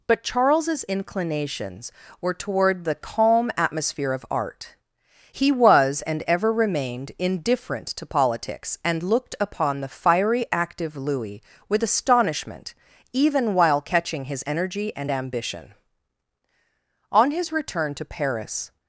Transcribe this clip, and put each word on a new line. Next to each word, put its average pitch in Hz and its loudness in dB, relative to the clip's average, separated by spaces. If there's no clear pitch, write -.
But 233 2
Charles's 302 0
inclinations 151 -4
were 180 -2
toward 190 0
the 160 0
calm 226 2
atmosphere 151 -2
of 131 -6
art; - -4
he 277 2
was, 160 6
and 156 -4
ever 180 2
remained, 143 -2
indifferent 180 -2
to - -12
politics, - -2
and 165 0
looked 214 0
upon 143 -2
the 135 -6
fiery, 208 2
active 170 -4
Louis 131 -4
with 214 0
astonishment, 202 0
even 262 2
while 156 4
catching 165 -4
his 135 -8
energy 185 -4
and 143 -6
ambition. 123 -6
On 247 4
his 330 -4
return 165 -4
to - -10
Paris 127 -4